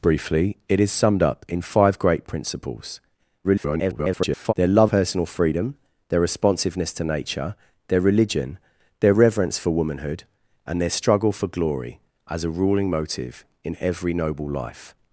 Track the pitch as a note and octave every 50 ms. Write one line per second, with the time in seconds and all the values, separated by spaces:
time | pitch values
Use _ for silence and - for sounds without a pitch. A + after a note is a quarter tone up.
0 | - F2 D#2 D2 - - E2 D#2 F2 G2+ - _ _ - G2 F#2+ G#2 G2 - -
1 | A#2+ G#2+ G2+ F#2+ F2 D2 A#1 _ - - F2 F2 E2+ - - G#2+ G2+ G2 F#2+ -
2 | - F2+ E2 - _ - - D#2+ - - - C#2+ - C2+ A#1 A1 - - - -
3 | _ _ _ _ _ _ _ _ _ F#2+ G2 G2+ - D2+ D2+ D#2+ F2+ F#2+ - -
4 | D2+ F#2 F#2 - - D#2 C#2+ - - - - - F2+ F2+ G2 G#2+ A2 G2+ - G2+
5 | F#2 - - F#2 E2+ - - - F2 D#2+ D2+ E2 G2 C3 C#3+ _ _ _ _ _
6 | _ _ E2+ F2 E2+ E2+ - - - G2+ F#2+ - - F#2+ E2+ F#2 E2 - - -
7 | E2 D#2+ D#2 D2 - - - - C2+ F2 G#2 _ _ _ _ _ _ - F#2 F2+
8 | F2+ G2 G2+ G#2+ A2+ G#2 - - C2 C2 D#2+ - _ _ _ _ _ _ _ _
9 | - G2+ G2+ G#2+ A#2 A2+ G#2 G#2+ F#2 E2+ - - - F2 D#2+ E2 D#2+ D#2 D2 C2+
10 | D#2 D2 D2+ F#2 - _ _ _ _ _ _ _ _ - F2 F2 F2 F2 - -
11 | - - G#2+ G2+ G#2 G#2+ F#2+ - - F2 - F2 E2+ D#2 D2 C2 A#1+ A#1+ A#1+ _
12 | _ _ _ _ _ - - E2+ E2 E2 D#2+ F2 F#2+ G2 G2+ G2+ G2 F#2+ E2+ D#2
13 | D#2 D#2 - - B1 B1 A#1+ - _ _ _ _ _ D#2+ E2 - - F#2 E2+ -
14 | F2+ F2 E2+ E2+ E2 D#2 D2+ C#2 D2+ D2 C#2+ C#2 B1 A#1 - - - - _ _
15 | _ _